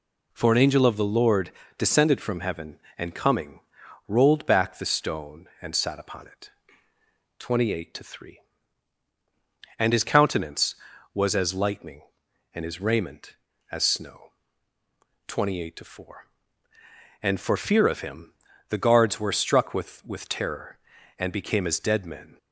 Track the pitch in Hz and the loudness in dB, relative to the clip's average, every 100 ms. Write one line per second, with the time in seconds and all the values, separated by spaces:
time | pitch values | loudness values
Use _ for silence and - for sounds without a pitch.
0 | _ _ _ - 117 117 139 135 127 104 | _ _ _ 0 4 6 6 6 4 2
1 | 104 110 117 101 90 - - - 107 - | 0 2 4 2 0 -12 -20 -4 0 2
2 | 156 139 - 90 92 92 78 73 - - | 4 2 -2 -6 -6 -8 -12 -16 -20 -8
3 | 87 - 139 113 71 71 _ _ - - | -8 0 0 0 -4 -18 _ _ -20 -20
4 | - 110 139 151 - 101 92 - 95 - | -2 4 4 4 2 2 2 -6 -6 -4
5 | - 80 73 78 87 _ 82 - 87 76 | -4 -8 -10 -16 -20 _ -6 -6 -6 -10
6 | - - 73 _ - _ _ _ _ _ | -14 -16 -18 _ -20 _ _ _ _ _
7 | _ _ _ _ - 120 117 85 82 - | _ _ _ _ -2 0 0 -2 -8 -16
8 | - - - - _ _ _ _ _ _ | -16 -20 -20 -20 _ _ _ _ _ _
9 | _ _ _ _ _ _ - - 113 117 | _ _ _ _ _ _ -20 -2 2 2
10 | - 147 147 110 78 71 - - - - | 4 4 6 2 -4 -4 -6 -6 -20 -20
11 | _ 101 98 98 90 95 101 101 80 71 | _ -2 0 0 -2 -2 -2 -4 -12 -18
12 | - _ _ _ _ 87 82 82 101 113 | -20 _ _ _ _ -8 -8 -4 0 0
13 | 82 73 - _ _ _ _ 82 - - | -2 -10 -20 _ _ _ _ -4 -2 -2
14 | 76 - - _ _ _ _ _ _ _ | -8 -16 -20 _ _ _ _ _ _ _
15 | _ _ - - 101 92 82 - - - | _ _ -8 -2 -2 -2 -8 -12 -18 -18
16 | 90 - - _ _ _ _ _ - - | -20 -20 -20 _ _ _ _ _ -20 -20
17 | - _ 101 98 - 101 - 214 135 80 | -20 _ -2 -2 0 -2 2 4 4 0
18 | 78 71 80 _ _ _ _ 104 117 117 | -8 -12 -18 _ _ _ _ 0 6 6
19 | 113 - 107 - - 131 - 95 - - | 6 0 -2 -2 2 2 2 -6 -6 -14
20 | - 92 - - 95 73 - - _ - | -12 -12 -8 -6 -4 -6 -12 -20 _ -20
21 | - - 92 98 - 107 90 - - 107 | -20 -6 -4 -4 -2 0 0 -2 0 -2
22 | 90 71 76 76 _ | -2 -14 -16 -20 _